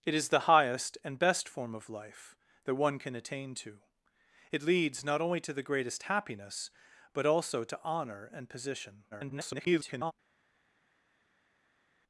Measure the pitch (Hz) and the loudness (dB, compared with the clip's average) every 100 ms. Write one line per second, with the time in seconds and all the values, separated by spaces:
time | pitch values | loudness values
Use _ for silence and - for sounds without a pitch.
0 | - 156 147 147 - 156 135 123 - - | 0 0 2 2 8 8 8 0 -6 -8
1 | 156 135 175 180 - - 120 113 - 107 | -10 2 2 2 -4 -8 -8 -8 -10 -12
2 | 107 - - - _ _ - 131 147 139 | -12 -18 -20 -20 _ _ -4 2 2 2
3 | 139 120 - 139 135 127 - 104 _ _ | -6 -8 -8 -10 -8 -12 -14 -18 _ _
4 | _ _ _ _ _ 151 147 180 156 127 | _ _ _ _ _ 0 4 6 4 0
5 | 143 147 170 175 - 139 135 139 123 - | 0 2 2 0 -2 -6 0 0 0 -6
6 | - 202 - 104 101 - - _ - - | 0 0 0 -10 -10 -10 -10 _ -20 -20
7 | - 139 143 165 165 131 117 - 160 165 | -8 0 4 4 2 -4 -4 -6 -2 -2
8 | 131 101 104 156 123 131 135 131 - 101 | -4 -8 -12 -14 -12 -8 -6 -6 -10 -16
9 | _ 104 139 139 - 131 175 165 - 127 | _ -10 -8 -8 -6 -4 2 2 2 -6
10 | 160 - _ _ _ _ _ _ _ _ | -6 -8 _ _ _ _ _ _ _ _
11 | _ _ _ _ _ _ _ _ _ _ | _ _ _ _ _ _ _ _ _ _